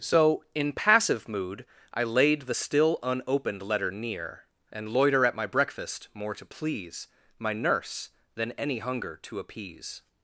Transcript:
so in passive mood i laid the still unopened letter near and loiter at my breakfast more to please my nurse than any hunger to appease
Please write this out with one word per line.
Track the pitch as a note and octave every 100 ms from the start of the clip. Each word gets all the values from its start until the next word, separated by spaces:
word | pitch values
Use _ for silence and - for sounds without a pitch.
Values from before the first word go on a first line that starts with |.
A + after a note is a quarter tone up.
so | - E3+ D#3 D#3 _
in | D3+ D3
passive | C#3+ G#3 A3 - A#2+ -
mood | G#2 F#2 G#2 - - _
i | -
laid | A#2 A#2+ D3 D3+
the | B2+
still | B2 - D3 D#3+ E3+
unopened | B2+ B2+ B2+ C3+ A#2 G2+
letter | G2 G#2 F#2+
near | G2 A#2 F#2 E2+ - _ _ _
and | G#2+ G#2+
loiter | B2 C#3+ C3+ B2
at | A2+
my | G#2
breakfast | B2+ C#3 - F2 - -
more | G#2 G#2 G2+
to | F#2+
please | - D#3 B2+ F2 - - _ _ _
my | A2
nurse | G#2+ C#3+ A2 - - - _ _
than | - A2+
any | - D3 A#2+
hunger | A#2 B2+ F#2 D#2+
to | - G2+
appease | - - F#2+ D#2+ - - _ _